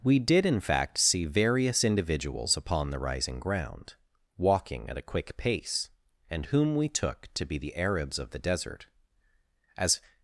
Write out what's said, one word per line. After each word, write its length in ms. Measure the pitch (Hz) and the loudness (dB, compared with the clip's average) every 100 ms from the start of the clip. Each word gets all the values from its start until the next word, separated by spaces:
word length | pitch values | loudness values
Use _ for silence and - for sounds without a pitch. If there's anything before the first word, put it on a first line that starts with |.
We 140 | 127 135 | 4 4
did, 280 | 120 170 | 6 4
in 140 | 190 113 | 6 0
fact, 380 | - 71 67 - | 2 0 0 0
see 280 | - 92 | 2 2
various 580 | 82 73 110 127 131 123 | 2 2 4 4 2 2
individuals 720 | 113 101 82 76 71 58 57 - | 4 4 2 0 -2 -6 -2 -2
upon 320 | - 80 73 | 0 0 0
the 100 | 69 | -2
rising 400 | 65 65 65 65 | -4 -4 -4 -4
ground, 560 | 92 98 73 - - - _ _ _ | -4 -4 -4 -10 -18 -20 _ _ _
walking 540 | - 92 98 - 64 55 | 0 4 4 0 -10 -6
at 80 | - | -8
a 100 | - | -4
quick 300 | 87 - - | -4 -4 -4
pace, 520 | 120 107 - - - _ _ _ _ | -2 -2 -4 -6 -6 _ _ _ _
and 180 | 82 73 | -6 0
whom 280 | 143 151 | 2 2
we 140 | 151 151 | 2 0
took 380 | - 73 - - | -2 -4 -6 -12
to 100 | - | -8
be 140 | 73 76 | -4 -4
the 160 | 71 | -6
Arabs 420 | 78 92 95 71 - | -4 -2 -2 -4 -6
of 140 | 65 | -8
the 80 | 69 | -6
Desert. 480 | 87 90 - - - _ _ _ _ _ _ _ _ - | -2 -2 -4 -12 -18 _ _ _ _ _ _ _ _ -4
As 220 | 90 - _ _ | 0 0 _ _